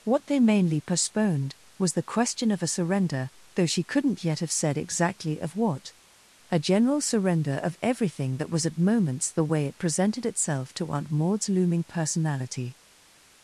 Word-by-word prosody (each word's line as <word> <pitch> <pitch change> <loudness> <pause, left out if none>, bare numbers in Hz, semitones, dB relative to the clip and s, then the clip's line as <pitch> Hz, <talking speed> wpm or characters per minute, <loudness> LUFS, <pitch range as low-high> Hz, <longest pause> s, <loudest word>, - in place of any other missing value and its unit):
What 275 +6 +1
they 285 -1 +1
mainly 195 -10 +4
postponed 170 -5 0 0.2
was 185 -4 +1
the 170 - 0
question 235 +5 0
of 195 -4 -1
a 165 - +1
surrender, 175 -8 0 0.2
though 180 -3 +2
she 180 +3 +1
couldn't 275 - 0
yet 160 -3 -1
have 165 -3 -4
said 155 -4 +2
exactly 170 -1 -2
of 170 +1 -7
what: 215 - -2 0.6
a 180 - +2
general 215 - +3
surrender 175 - +1
of 175 0 -4
everything 165 - -1
that 150 - -5
was 165 -1 0
at 165 0 -3
moments 175 - +2
the 165 - +1
way 155 -2 0
it 140 - -11
presented 190 +8 0
itself 145 - -1
to 175 -3 -5
Aunt 145 +2 -4
Maud's 185 +8 0
looming 180 -3 +2
"personality." 150 -7 -3
170 Hz, 170 wpm, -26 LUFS, 155-205 Hz, 0.6 s, mainly